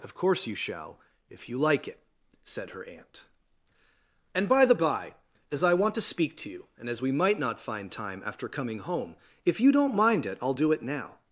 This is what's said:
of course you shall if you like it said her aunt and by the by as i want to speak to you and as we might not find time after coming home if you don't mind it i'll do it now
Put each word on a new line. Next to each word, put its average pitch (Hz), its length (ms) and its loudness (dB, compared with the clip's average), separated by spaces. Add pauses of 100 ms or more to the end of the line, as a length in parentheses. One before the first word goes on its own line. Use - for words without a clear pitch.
of - 120 -16
course 185 320 0
you 107 80 -6
shall 85 440 -6 (300)
if - 180 -16
you 120 120 -6
like 151 280 2
it - 160 -14 (400)
said 95 280 -8
her 95 140 -12
aunt - 400 -16 (1080)
and 185 160 0
by 262 160 8
the 247 80 6
by 117 400 0 (380)
as 147 120 0
i 175 120 6
want 208 200 2
to 214 140 2
speak 156 280 -2
to 104 120 -8
you 90 180 -12 (100)
and 120 100 -10
as 120 140 -4
we 131 100 0
might 190 260 2
not 123 220 -4
find 101 320 -8
time 95 320 -8
after 107 240 -8
coming 117 320 -6
home 107 380 -6 (260)
if 170 160 2
you 262 140 8
don't 285 200 4
mind 208 320 4
it 95 160 -6
i'll 131 120 0
do 151 200 2
it 151 120 0
now 131 340 -8 (140)